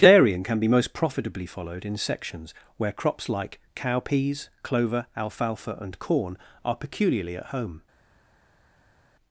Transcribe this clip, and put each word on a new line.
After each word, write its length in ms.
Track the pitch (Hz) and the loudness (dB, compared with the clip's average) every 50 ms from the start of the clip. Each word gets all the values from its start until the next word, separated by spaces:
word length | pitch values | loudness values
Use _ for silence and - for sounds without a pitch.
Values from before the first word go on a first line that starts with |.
Dairying 420 | 190 180 202 196 143 107 92 90 95 | 12 12 12 10 8 6 4 0 -2
can 160 | - 117 110 | -2 0 0
be 80 | 110 | 2
most 280 | 110 120 123 120 - _ | 4 4 2 2 0 _
profitably 520 | - 165 147 - - 101 101 87 92 90 | -4 -4 -2 -2 -4 -6 -6 -6 -8 -10
followed 380 | - - 98 87 85 87 92 101 | -8 -8 -10 -8 -8 -8 -8 -8
in 140 | 104 104 | -8 -6
sections 560 | 104 - - 135 - - - - 82 80 78 - - - _ _ | -6 -4 -6 -6 -6 -8 -12 -12 -12 -14 -16 -18 -20 -20 _ _
where 160 | - 110 104 - | -4 -4 -4 -4
crops 340 | - - 156 - - - | -2 -4 -4 -4 -4 -6
like 320 | - 110 98 95 - - - _ _ _ | -4 -4 -4 -4 -8 -10 -20 _ _ _
cowpeas, 720 | - - 131 123 127 - - 143 135 135 139 143 143 - - _ _ - | -8 -4 -2 -2 -2 0 0 0 0 0 -2 -4 -6 -10 -18 _ _ -6
clover, 440 | - 131 120 120 110 113 120 117 _ _ | -2 0 0 2 2 0 -4 -6 _ _
alfalfa, 600 | 113 107 110 - - 123 113 110 110 - 117 - - | -6 -6 -6 -4 -4 -4 -4 -4 -6 -8 -10 -8 -8
and 180 | 101 95 90 - | -10 -12 -10 -12
corn 380 | - - 170 143 101 90 90 - - - - - - | -2 0 0 0 0 -2 -8 -12 -14 -20 -20 -8 -6
are 140 | 120 117 | -6 -4
peculiarly 580 | - - 135 - - 214 190 139 104 85 87 87 | -4 -8 -12 -4 -2 0 0 0 -2 -4 -6 -8
at 120 | - - | -10 -10
home. 340 | - - 131 120 95 80 80 _ _ _ _ _ _ _ _ _ _ _ _ _ _ _ _ _ _ _ _ _ _ _ _ _ _ _ _ _ _ | -8 -8 -6 -6 -8 -10 -14 _ _ _ _ _ _ _ _ _ _ _ _ _ _ _ _ _ _ _ _ _ _ _ _ _ _ _ _ _ _